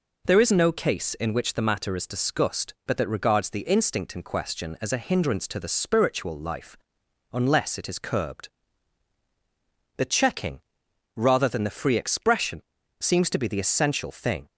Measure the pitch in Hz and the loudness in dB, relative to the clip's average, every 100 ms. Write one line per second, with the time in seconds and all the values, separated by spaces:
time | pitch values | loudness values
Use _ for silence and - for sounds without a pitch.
0 | _ _ - 190 233 190 170 165 160 92 | _ _ 4 6 6 6 4 2 -2 -2
1 | - - 113 113 - - 110 104 - 92 | -6 -4 0 0 -2 -2 0 0 -2 -4
2 | - 98 - - 123 - - _ - 127 | -4 -6 -4 0 0 0 -8 _ -4 -2
3 | 101 107 120 107 101 104 - - - 107 | 0 0 2 2 0 -6 0 2 2 -4
4 | 87 90 - 90 78 - 82 80 107 123 | -6 -10 -4 -4 -4 -8 -8 -6 -4 -4
5 | - 185 151 98 - 98 85 - - 226 | 0 2 2 0 -4 -8 -4 -6 0 2
6 | 180 - 87 76 80 73 - - _ _ | 2 0 -8 -6 -6 -6 -10 -20 _ _
7 | _ _ _ 123 127 147 - - - 90 | _ _ _ -2 2 2 0 -8 -8 -10
8 | - 110 78 67 - _ _ _ _ _ | -2 -2 -2 -8 -18 _ _ _ _ _
9 | _ _ _ _ _ _ _ _ _ - | _ _ _ _ _ _ _ _ _ -6
10 | 131 - 262 - 85 65 _ _ _ _ | -2 2 2 0 -8 -8 _ _ _ _
11 | _ - 120 131 131 117 104 - 143 113 | _ 0 4 4 2 0 -2 0 0 0
12 | - - 220 233 - 80 _ _ _ _ | 0 -2 2 2 0 -6 _ _ _ _
13 | - 175 180 156 117 98 95 - 147 139 | 0 2 2 0 0 -2 -2 0 0 0
14 | 76 - 123 85 73 | -6 -6 -4 -4 -8